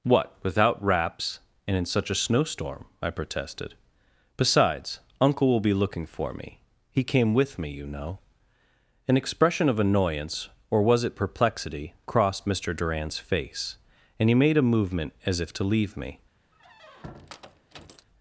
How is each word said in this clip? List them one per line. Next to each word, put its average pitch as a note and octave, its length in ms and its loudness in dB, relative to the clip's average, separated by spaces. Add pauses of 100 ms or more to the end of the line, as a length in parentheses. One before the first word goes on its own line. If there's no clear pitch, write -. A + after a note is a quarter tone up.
"What, B2 380 2
without G#2 420 2
wraps F2 580 -2 (260)
and G2 100 0
in F2+ 80 0
such - 240 -4
a F#2+ 60 -2
snowstorm?" A2+ 720 -2 (180)
I E2+ 80 -2
protested. - 640 -8 (600)
"Besides, G2+ 640 0 (220)
uncle C#3 280 2
will A#2+ 100 4
be G2+ 160 2
looking F#2+ 320 -2
for C#2 260 -6
me. - 300 -14 (260)
He C3 140 -2
came A#2 320 2
with C3+ 240 0
me, D#2 100 -6
you C#2+ 160 -10
know." C#2+ 320 -8 (920)
An C3 80 4
expression D#3+ 540 2
of A2 100 0
annoyance, F#2 720 0 (220)
or A2 100 4
was A#2+ 220 4
it A#2 120 -4
perplexity, E2 760 -2 (140)
crossed G2 400 2
Mister F#2+ 260 -2
Durand's D#2+ 460 -4
face, - 580 -6 (420)
and A2 80 2
he A#2 60 4
made D3 240 4
a D3 60 4
movement F#2+ 500 0 (140)
as F#2 120 0
if E2 140 -6
to - 100 -4
leave G2+ 320 0
me. - 240 -10 (2000)